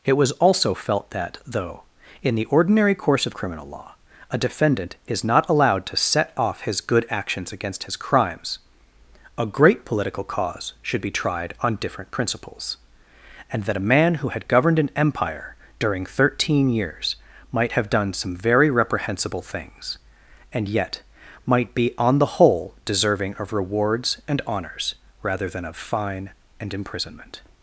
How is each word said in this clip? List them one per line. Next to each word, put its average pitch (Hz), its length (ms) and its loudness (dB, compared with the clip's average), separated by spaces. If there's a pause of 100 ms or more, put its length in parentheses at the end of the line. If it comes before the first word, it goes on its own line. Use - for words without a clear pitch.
It 139 100 2
was 135 200 4
also 170 400 4
felt - 380 -4
that, 90 340 -6
though, 104 380 -6 (400)
in 120 120 2
the 110 100 0
ordinary 196 500 4
course 139 320 2
of - 80 -8
criminal 80 340 -8
law, - 280 -16 (360)
a 127 80 -2
defendant 123 580 0 (100)
is 110 180 -4
not 120 240 4
allowed 127 380 2
to - 100 -8
set - 400 0
off 110 240 -2
his 107 200 -4
good 117 280 2
actions 98 420 -6
against 98 340 -8
his - 120 -8
crimes, - 600 0 (800)
a 120 100 -2
great 151 380 4
political 101 400 -4
cause - 480 -6 (100)
should 110 180 -4
be 101 120 -6
tried 87 480 -4
on 113 160 0
different - 340 -10
principles, - 680 -6 (760)
and 110 140 -4
that 104 120 -2
a 101 160 2
man 165 220 4
who 135 140 -4
had - 200 -6
governed 156 300 6
an 147 180 0
empire 139 580 -2 (240)
during 92 260 0
thirteen 139 640 2
years 107 460 -2 (360)
might 117 220 0
have 110 160 0
done 101 240 2
some 92 220 -4
very 117 340 4
reprehensible 107 720 0
things, - 540 -12 (560)
and 110 160 -2
yet 101 340 -2 (420)
might 123 280 2
be 120 240 0
on 127 220 4
the 143 200 2
whole 95 360 6 (100)
deserving 101 500 0
of 101 180 -8
rewards 104 720 -2
and 143 200 -2
honors - 500 -6 (260)
rather 95 260 -2
than 87 160 -8
of 78 100 -10
fine 98 560 -6 (300)
and 104 120 -8
imprisonment. 92 680 -10 (220)